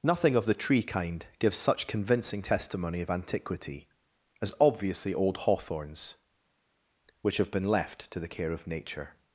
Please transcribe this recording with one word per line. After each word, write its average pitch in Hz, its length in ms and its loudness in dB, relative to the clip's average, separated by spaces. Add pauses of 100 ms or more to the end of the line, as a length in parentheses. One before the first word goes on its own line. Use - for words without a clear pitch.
Nothing 160 320 4
of 107 120 4
the 107 80 4
tree 127 260 4
kind 85 460 -4 (100)
gives 107 200 4
such - 280 4
convincing 107 560 0
testimony 87 640 -2
of 87 100 -4
antiquity - 760 -6 (520)
as - 200 -4
obviously 101 520 2
old 95 260 0
hawthorns, 78 800 -2 (1000)
which - 180 0
have 95 140 0
been 98 160 -2
left - 440 -2
to 90 80 -8
the 82 80 -10
care 82 240 -6
of 80 140 -8
nature. 78 520 -10 (160)